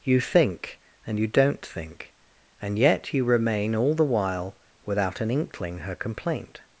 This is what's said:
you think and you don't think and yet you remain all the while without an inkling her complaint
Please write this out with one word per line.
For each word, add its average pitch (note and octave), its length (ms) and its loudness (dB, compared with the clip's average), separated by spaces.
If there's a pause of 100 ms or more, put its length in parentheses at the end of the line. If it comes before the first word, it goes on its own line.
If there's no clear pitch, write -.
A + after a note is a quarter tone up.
you B2+ 160 4
think - 600 0 (260)
and G#2+ 140 -4
you A2 80 0
don't C3+ 360 2
think - 500 -12 (480)
and G#2 180 -2
yet C3 340 2
you C3+ 100 0
remain A2+ 520 2
all B2+ 180 2
the D#3+ 120 2
while F#2+ 500 -2 (300)
without G2 360 -2
an A2 80 0
inkling F#2 500 -4
her F2+ 160 -6
complaint A2+ 680 -6 (180)